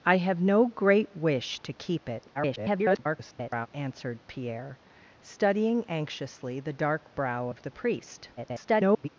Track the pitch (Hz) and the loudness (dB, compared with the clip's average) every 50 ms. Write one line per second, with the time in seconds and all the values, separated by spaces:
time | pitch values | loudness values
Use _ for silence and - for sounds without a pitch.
0 | _ 180 185 185 175 190 185 170 180 196 196 208 247 240 226 - 202 196 196 214 | _ 4 4 4 4 2 0 2 4 4 6 6 4 4 2 2 4 6 6 6
1 | 220 - - 165 156 160 143 127 - - - - - - 127 - - - 175 156 | 4 0 -6 -2 0 2 2 0 -2 -6 -10 -10 -10 -12 -12 -10 -4 -4 -4 -4
2 | _ 131 117 110 - - _ 135 151 139 127 - - 196 208 180 208 - - - | _ -8 -10 -10 -12 -10 _ -2 -2 -2 -2 -2 -2 -2 0 2 2 2 2 2
3 | - 151 156 - - - - - 120 120 - 117 117 - - 143 143 135 127 - | 0 -4 -4 -4 -8 -18 -12 -12 -8 -6 -4 -6 -6 -6 -6 -6 -6 -6 -8 -6
4 | - 127 120 117 _ - - 143 127 120 113 113 127 139 131 - _ - - - | -8 -8 -8 -8 _ -14 -12 -8 -8 -6 -8 -8 -10 -12 -16 -18 _ -20 -20 -20
5 | - - - - - - - - 214 202 202 214 220 226 233 240 - - 170 156 | -20 -20 -20 -20 -20 -20 -4 2 2 2 4 2 2 2 2 0 -2 -2 -4 -4
6 | 151 - - - 143 131 - - - 123 127 139 139 156 147 131 156 147 156 151 | -4 -4 -6 -8 -10 -10 -10 -10 -10 -8 -8 -6 -6 -8 -4 -2 0 0 0 -2
7 | - - - - 139 123 120 120 123 123 123 - - 139 - - - 240 202 - | -4 -10 -6 -4 -4 -2 -2 -4 -4 -6 -8 -8 -12 -14 -12 -4 -2 -2 -2 -2
8 | - - - - - - - - 123 - 123 - - - 226 220 196 190 208 - | -6 -14 -18 -18 -20 -18 -14 -14 -10 -8 -10 -10 0 2 4 4 6 6 4 4
9 | - - _ | 2 -10 _